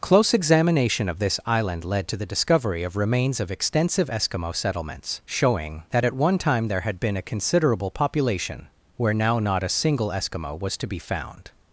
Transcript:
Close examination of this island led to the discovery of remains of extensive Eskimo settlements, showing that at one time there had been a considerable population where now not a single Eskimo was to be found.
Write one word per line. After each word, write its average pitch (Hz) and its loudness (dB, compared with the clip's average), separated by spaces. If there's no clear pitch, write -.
Close 202 6
examination 160 4
of 85 -4
this 101 0
island 107 0
led 95 -2
to - -6
the 104 -6
discovery 104 0
of 90 -4
remains 123 0
of 98 -2
extensive 156 0
Eskimo 90 -4
settlements, 85 -6
showing 80 0
that 120 2
at 120 0
one 165 2
time 117 0
there 95 0
had 95 -4
been 104 0
a 92 -4
considerable 110 0
population 127 -2
where 110 2
now 110 2
not 98 2
a 90 -2
single 127 0
Eskimo 82 -6
was 95 -4
to - -6
be 95 -6
found. - -8